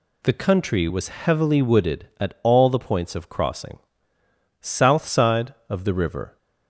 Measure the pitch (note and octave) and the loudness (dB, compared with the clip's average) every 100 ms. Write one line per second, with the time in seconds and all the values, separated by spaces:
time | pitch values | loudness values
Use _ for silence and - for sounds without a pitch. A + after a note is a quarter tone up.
0 | _ _ - B2+ - F#3+ - G#2 E2 F#2 | _ _ -4 -2 2 2 2 -2 0 -2
1 | - - - D#3 D#3 D3 B2+ A2+ E2 C#2 | -8 -6 -2 0 2 2 4 2 2 -6
2 | - _ F#2+ - A#2 B2 C3 B2+ - F#2+ | -12 _ -8 -2 2 4 4 0 -2 -4
3 | E2+ F2 - - D2 B1+ - - _ _ | -4 -10 -10 -4 -4 -4 -16 -18 _ _
4 | _ _ _ _ _ _ - - C3 D#3 | _ _ _ _ _ _ -12 0 2 2
5 | - - A#2 A2+ A#2+ _ _ G2 G2 F#2 | 0 0 2 0 -4 _ _ -6 -4 -2
6 | E2 C#2+ G#1 _ _ _ | -2 -4 -12 _ _ _